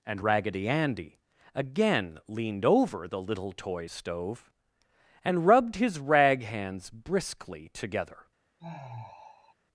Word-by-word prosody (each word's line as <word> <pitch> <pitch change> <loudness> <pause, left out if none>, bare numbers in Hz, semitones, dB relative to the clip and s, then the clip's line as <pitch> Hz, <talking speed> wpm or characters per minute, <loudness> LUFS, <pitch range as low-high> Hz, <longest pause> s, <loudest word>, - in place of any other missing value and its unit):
And 105 -4 -6
Raggedy 105 -1 0
Andy 130 - -1 0.3
again 135 - 0
leaned 110 -2 -6
over 255 +1 +4
the 95 - -7
little 100 -1 -6
toy 90 -4 -8
stove 85 +7 -9 0.7
and 180 -2 +1
rubbed 230 0 +7
his 220 -8 0
rag 140 -3 +6
hands 95 -4 -8
briskly 115 - -6
together. - - -7
110 Hz, 105 wpm, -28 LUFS, 95-155 Hz, 0.7 s, rubbed